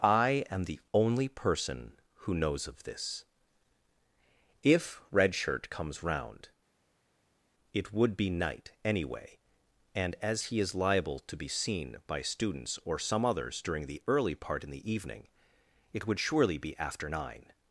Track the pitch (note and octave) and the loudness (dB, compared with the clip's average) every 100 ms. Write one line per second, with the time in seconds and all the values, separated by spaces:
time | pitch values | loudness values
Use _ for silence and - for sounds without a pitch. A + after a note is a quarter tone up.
0 | G#2+ A2 B2 C#3 - F#2+ F2 D2+ _ G#2 | 8 6 4 2 0 -2 -2 -6 _ 4
1 | A2+ A#2+ C3+ - G2+ D#2+ - B1+ A#1+ - | 4 2 -2 0 0 0 -2 -6 -10 -18
2 | _ _ - F2 D#2 C#2+ - - - - | _ _ -2 0 2 0 -6 -10 -12 -8
3 | - - - _ _ _ _ _ _ _ | -8 -8 -14 _ _ _ _ _ _ _
4 | _ _ _ _ _ _ C3+ E3+ - - | _ _ _ _ _ _ 6 6 4 -14
5 | - G2 F#2+ - - C2+ - - D#2+ C#2 | 0 4 4 4 -2 -4 -6 -6 -6 -4
6 | E2 D2 A#1 - - _ _ _ _ _ | -2 -2 -4 -14 -20 _ _ _ _ _
7 | _ _ _ _ _ _ _ G#2 - G#2 | _ _ _ _ _ _ _ -4 -2 4
8 | A#2 G2 G2 E2+ E2+ A#1+ - _ G#2+ G#2 | 4 4 0 2 -2 -4 -14 _ 0 0
9 | C2+ A1+ - - _ _ _ _ _ G2 | 0 -6 -10 -20 _ _ _ _ _ -2
10 | F2+ - G#2+ A2 - A2+ F#2+ F#2 F#2 G2 | -2 -2 -2 -2 -2 0 0 2 4 4
11 | D#2 C#2 - D#2 C#3 - - F#2+ C2 G#1 | 2 -6 -8 -10 -6 -4 -2 -4 -6 -12
12 | - D2 - - A2 C#2 A1+ - - D#2 | -6 -4 -4 -2 -2 -2 -8 -8 -4 -4
13 | - G#2+ A#2+ F2 B1 - - D#2 D2 D2 | 0 2 2 0 -4 -6 -4 -4 -4 -6
14 | - C#3+ G#2+ D2 - D2 D2 C#2 G#2+ A2 | 0 0 0 -4 -6 -6 -6 -8 -4 -4
15 | - G#1+ - _ _ _ _ _ _ A2 | -4 -12 -16 _ _ _ _ _ _ -6
16 | G2+ G2 - D#3 A2+ D2+ D#2+ - D2+ - | -2 -2 2 4 4 2 -4 -6 -6 -6
17 | D2+ D#2 C2 - - _ _ | -6 -4 -6 -12 -20 _ _